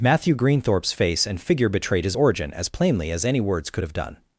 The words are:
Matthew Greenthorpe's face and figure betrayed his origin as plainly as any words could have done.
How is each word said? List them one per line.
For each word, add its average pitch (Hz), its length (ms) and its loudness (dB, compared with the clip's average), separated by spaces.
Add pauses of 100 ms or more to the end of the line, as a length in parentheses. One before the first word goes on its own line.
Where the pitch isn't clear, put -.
Matthew 151 300 4
Greenthorpe's 120 580 2
face 85 360 0
and 101 120 -6
figure 127 300 0
betrayed 95 360 0
his 95 120 0
origin 95 380 0
as - 160 -8
plainly 113 420 0
as 82 160 -4
any 127 160 0
words 95 300 -2
could - 120 -4
have 78 120 -6
done. - 240 -8 (220)